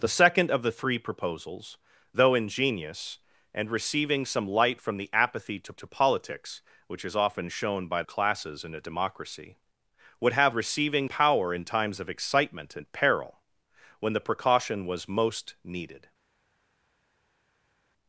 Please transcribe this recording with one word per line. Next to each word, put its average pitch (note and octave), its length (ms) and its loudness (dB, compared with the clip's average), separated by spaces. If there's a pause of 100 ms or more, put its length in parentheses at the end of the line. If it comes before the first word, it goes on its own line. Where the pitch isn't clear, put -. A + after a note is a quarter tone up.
The A2+ 60 0
second F3 420 6
of B2 140 2
the A#2 80 2
three B2+ 260 -2
proposals, F#2 800 -6 (340)
though B2+ 220 6
ingenious, G#2+ 840 -2 (340)
and G#2+ 160 -4
receiving C#3 560 0
some A2+ 220 -2
light A2+ 340 2
from G#2 160 -4
the G2 160 -8
apathy A2 460 0
to - 140 -16
to - 140 -18
politics - 760 -2 (240)
which F2+ 180 -10
is F#2 120 -6
often G2+ 320 0
shown F#2+ 400 -4
by E2+ 160 -2
classes G2 640 -4
in D#2+ 100 -12
a D#2 60 -10
democracy, E2 760 -8 (640)
would A#2+ 100 4
have C3 240 4
receiving C#3 560 -2
power B2+ 500 2
in F2 100 -6
times G#2+ 360 -2
of F#2+ 100 -8
excitement F2+ 640 -2
and D2+ 160 -12
peril, G#2+ 520 0 (580)
when A2 120 0
the G#2+ 80 0
precaution A2+ 680 0
was F2+ 200 -4
most A2 560 -2
needed. F2 460 -10 (2000)